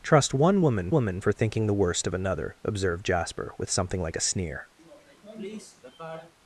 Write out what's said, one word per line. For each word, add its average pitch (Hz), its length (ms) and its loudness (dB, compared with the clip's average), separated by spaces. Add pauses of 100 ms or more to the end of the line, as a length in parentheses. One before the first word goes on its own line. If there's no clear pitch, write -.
'Trust - 300 4
one 175 300 4
woman 104 300 2
woman 104 300 2
for 104 120 2
thinking 110 340 0
the 104 80 2
worst 95 320 2
of 92 60 0
another,' 90 500 -2
observed 95 440 -2
Jasper - 500 -2
with - 140 -6
something 92 320 -2
like 82 140 -4
a - 40 -4
sneer. 82 480 -4 (1800)